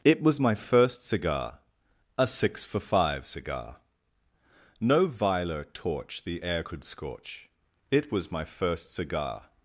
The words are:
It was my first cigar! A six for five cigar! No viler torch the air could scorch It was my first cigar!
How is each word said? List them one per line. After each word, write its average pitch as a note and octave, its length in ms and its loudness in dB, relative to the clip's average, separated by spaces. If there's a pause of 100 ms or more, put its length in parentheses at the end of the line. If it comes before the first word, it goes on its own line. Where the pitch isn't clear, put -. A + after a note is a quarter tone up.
It D3+ 200 6
was D3+ 160 4
my B2 160 4
first - 480 4
cigar! D2 560 -2 (580)
A C3 80 4
six - 400 2
for - 140 -4
five D#2 480 0
cigar! B1+ 540 -8 (960)
No C#3+ 260 4
viler F#2 580 -2
torch - 600 -6
the E2+ 200 -6
air E2+ 220 -2
could D#2+ 240 -10
scorch - 640 -12 (420)
It D3 220 0
was F#2+ 200 -2
my D#2+ 120 -4
first - 500 -4
cigar! D2 520 -6 (180)